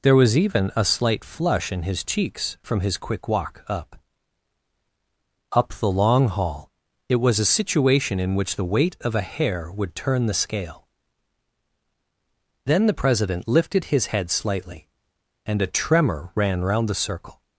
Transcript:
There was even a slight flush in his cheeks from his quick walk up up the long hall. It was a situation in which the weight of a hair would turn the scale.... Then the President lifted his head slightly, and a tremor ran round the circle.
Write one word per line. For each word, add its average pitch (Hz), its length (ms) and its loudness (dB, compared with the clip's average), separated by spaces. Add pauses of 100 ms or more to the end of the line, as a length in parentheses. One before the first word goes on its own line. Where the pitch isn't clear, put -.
There 135 120 8
was 123 200 6
even 135 400 2
a 110 80 2
slight 113 400 0
flush 151 480 -2
in 92 120 -4
his 90 200 -4
cheeks - 600 -6
from 110 160 -2
his 95 180 -2
quick - 300 -8
walk 104 400 -4
up 90 300 -8 (1600)
up - 200 0
the 101 180 0
long 113 380 4
hall. 85 420 -4 (380)
It 123 80 2
was 120 200 2
a 107 200 2
situation 135 640 0
in 92 140 0
which 98 200 -2
the 98 80 -4
weight 110 380 0
of 113 140 -4
a 101 120 -2
hair 90 420 -4
would 95 260 -6
turn 127 320 -2
the 104 60 0
scale.... - 540 -6 (1800)
Then 180 200 4
the 214 140 2
President 101 500 0
lifted - 380 2
his 117 280 0
head 92 160 -2
slightly, - 580 -4 (600)
and 104 120 0
a 98 60 2
tremor 98 720 0
ran 98 260 0
round 107 260 0
the 101 120 -2
circle. - 420 -8 (160)